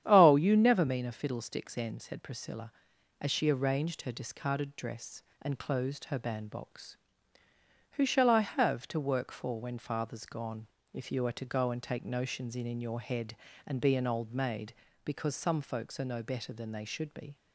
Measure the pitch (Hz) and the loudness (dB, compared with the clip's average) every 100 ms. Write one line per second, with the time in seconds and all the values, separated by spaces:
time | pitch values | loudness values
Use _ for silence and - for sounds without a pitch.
0 | - 202 165 143 180 214 233 208 139 127 | 8 12 12 10 6 6 6 6 4 0
1 | 123 113 139 123 - - - - 117 113 | -4 -4 -4 -4 -4 -8 -6 -6 -6 -6
2 | - - - 123 - 113 113 _ _ _ | -10 -12 -10 -10 -8 -8 -10 _ _ _
3 | _ _ 143 - 151 135 135 139 160 - | _ _ -4 0 0 2 2 0 -2 -4
4 | 131 117 117 - 143 139 143 - 120 117 | -8 -8 -10 -6 -2 -2 -4 -6 -8 -8
5 | - - _ _ 151 139 - 135 131 143 | -12 -18 _ _ -6 -4 -2 0 -2 -6
6 | - 131 117 107 107 110 - - - - | -6 -4 -4 -6 -6 -10 -12 -16 -20 -20
7 | _ _ _ _ _ _ _ _ _ - | _ _ _ _ _ _ _ _ _ -2
8 | 269 - 254 226 208 294 196 123 - 165 | 2 4 6 6 2 2 2 2 -2 -2
9 | 139 127 - - 135 113 123 123 - 113 | 2 0 -2 -6 -4 -4 -6 -8 -4 -2
10 | 110 113 - 117 113 110 110 _ _ 131 | -2 -8 -10 -6 -6 -8 -12 _ _ -12
11 | - 135 123 - 123 135 127 120 - 123 | -4 -2 -2 -4 -4 0 0 -2 -4 -4
12 | 113 123 127 - 123 120 120 120 117 117 | -2 -4 -4 -6 -6 -6 -4 -4 -4 -6
13 | - 123 113 - - - - 131 139 131 | -4 -4 -4 -12 -20 -20 -6 0 2 2
14 | 127 117 110 123 131 110 107 - _ _ | 0 -2 -4 -2 -2 -2 -8 -14 _ _
15 | - - 151 - 175 160 - 120 113 - | -8 -4 -4 -2 -2 -2 -2 -6 -6 -6
16 | 131 120 113 123 - 113 113 107 110 - | -6 -6 -6 -6 -8 -8 -8 -8 -8 -8
17 | 156 - 147 143 _ | -8 -8 -14 -16 _